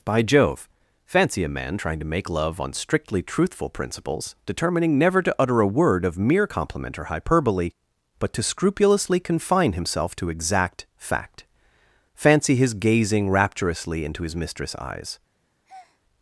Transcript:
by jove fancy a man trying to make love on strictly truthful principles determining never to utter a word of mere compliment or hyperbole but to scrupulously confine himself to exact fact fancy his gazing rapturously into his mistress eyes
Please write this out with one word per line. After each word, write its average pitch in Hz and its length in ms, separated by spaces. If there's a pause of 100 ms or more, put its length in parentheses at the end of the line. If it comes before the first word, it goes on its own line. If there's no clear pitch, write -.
by 110 200
jove 107 440 (380)
fancy 180 380
a 78 60
man 69 280
trying 80 240
to 76 60
make 85 240
love 80 280
on 67 140
strictly - 500
truthful - 460
principles - 680 (100)
determining 170 520
never 180 240
to 170 160
utter 127 220
a 101 80
word 101 380
of 87 120
mere 165 300
compliment 73 540
or 76 60
hyperbole 92 680 (480)
but 113 140
to 117 100
scrupulously 196 760
confine 170 540
himself 82 440
to 87 120
exact 85 560 (140)
fact - 460 (680)
fancy 147 420
his 120 200
gazing 104 560
rapturously 87 760
into 78 160
his 82 140
mistress 78 400
eyes 50 420 (1040)